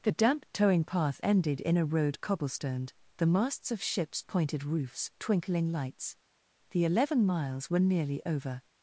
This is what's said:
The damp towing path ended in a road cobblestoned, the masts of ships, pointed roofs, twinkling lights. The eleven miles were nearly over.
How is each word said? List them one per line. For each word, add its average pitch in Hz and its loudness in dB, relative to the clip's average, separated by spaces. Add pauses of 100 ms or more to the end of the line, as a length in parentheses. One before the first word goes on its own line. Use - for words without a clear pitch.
The 220 2
damp 247 2
towing 190 4
path 156 -2
ended 165 2
in 170 2
a 165 2
road 151 0
cobblestoned, 131 -4 (240)
the 165 2
masts 202 0
of 220 -6
ships, - -6
pointed 156 -2
roofs, 143 -4
twinkling 170 0
lights. 135 -8 (560)
The 170 2
eleven 226 2
miles 143 -2
were 175 2
nearly 165 0
over. 135 -4 (200)